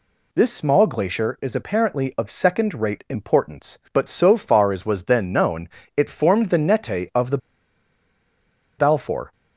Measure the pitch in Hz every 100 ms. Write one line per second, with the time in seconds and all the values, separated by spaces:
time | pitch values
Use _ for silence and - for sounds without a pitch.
0 | _ _ _ - 240 - 151 143 208 110
1 | 95 - 113 - 127 127 - 214 226 143
2 | 135 - 107 - 185 180 220 139 107 104
3 | _ 123 - 147 - 71 - - _ 139
4 | - - 185 226 - 110 101 95 107 98
5 | 87 123 92 113 156 82 85 - _ -
6 | 143 - 156 214 214 170 151 214 - 92
7 | 90 123 123 135 _ _ _ _ _ _
8 | _ _ _ _ _ _ _ _ 143 151
9 | - 71 - _ _